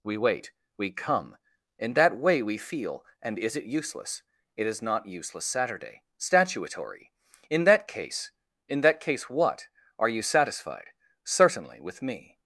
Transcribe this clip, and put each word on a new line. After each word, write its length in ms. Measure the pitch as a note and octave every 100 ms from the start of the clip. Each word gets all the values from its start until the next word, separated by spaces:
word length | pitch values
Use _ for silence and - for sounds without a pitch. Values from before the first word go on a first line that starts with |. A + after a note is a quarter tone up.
We 140 | G#2 G#2+
wait. 340 | A#2 F2 - _ _ -
We 140 | G2+
come. 460 | F#2 - B2+ C2+ - _ _ _ _
In 160 | A2+
that 240 | B2 E3 A2
way 240 | E3 D#3
we 160 | G#2+ G#2+
feel. 480 | - D#3 F#2 C#2 _ _
And 160 | A#2 G#2
is 180 | A2
it 100 | D3
useless 580 | A2 D3 D3 - - - _ _ _ -
It 100 | A2
is 140 | G#2+
not 240 | A2+ A2
useless 400 | G2+ F2+ - F2
Saturday. 580 | - B2+ B2 G2+ A1+ - _ _
Statuatory. 960 | - F3+ F#3 A2 E2+ - A#1 G1+ - _ _ _ _
In 160 | D#3
that 220 | F3 G#3+ -
case. 440 | G#2+ C#2+ - - _ _ _ _
In 140 | C#3+
that 180 | D3+ D#3
case 300 | - C3 -
what. 380 | C3 D#3 - - _ _ -
Are 120 | A2+
you 120 | A2+
satisfied. 640 | - D#3 C3+ - D#2+ A#1 - _ _ _
Certainly 580 | - - F#3 - C#2 A#1
with 200 | D#2+ -
me. 380 | C3 E2 - _